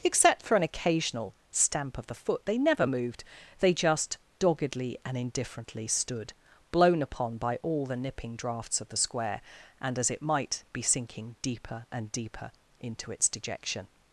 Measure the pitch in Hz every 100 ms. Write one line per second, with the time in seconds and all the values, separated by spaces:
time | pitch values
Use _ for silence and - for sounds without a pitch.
0 | 359 - 359 - - 214 - - 175 165
1 | - 117 98 - _ - - 156 139 -
2 | - 117 - 180 - 233 302 302 135 127
3 | 120 - - - - - 190 170 165 156
4 | - - _ _ 185 151 139 127 127 -
5 | - 127 123 135 120 - 113 113 110 -
6 | - 120 104 - _ - _ 170 175 170
7 | 135 - 120 113 120 120 - 156 131 123
8 | 131 - 117 117 123 117 110 - - 123
9 | - 123 113 107 - - - _ 131 123
10 | 120 113 151 147 - 160 - - - 135
11 | 117 - 110 113 131 117 - 113 113 127
12 | 107 - 110 - 113 _ _ _ 120 113
13 | - 101 - 110 - - - 110 92 _
14 | _